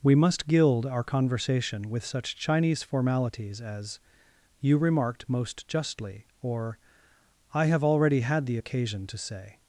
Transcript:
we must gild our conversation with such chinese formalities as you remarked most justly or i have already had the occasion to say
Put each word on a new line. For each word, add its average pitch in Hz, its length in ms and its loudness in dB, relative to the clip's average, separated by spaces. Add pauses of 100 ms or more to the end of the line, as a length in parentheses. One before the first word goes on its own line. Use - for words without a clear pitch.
we 139 120 8
must 165 320 4
gild 147 380 6
our 123 180 -4
conversation 123 840 -2
with 113 140 -4
such - 320 -8
chinese 160 460 0
formalities 127 800 -2
as 104 380 -10 (600)
you 139 180 4
remarked 147 520 0
most 123 380 -4
justly 107 580 -6 (160)
or 113 380 -6 (760)
i 156 120 2
have 156 180 2
already 151 380 4
had 143 240 0
the 123 120 -2
occasion 110 520 -4
to - 100 -12
say 98 380 -14 (120)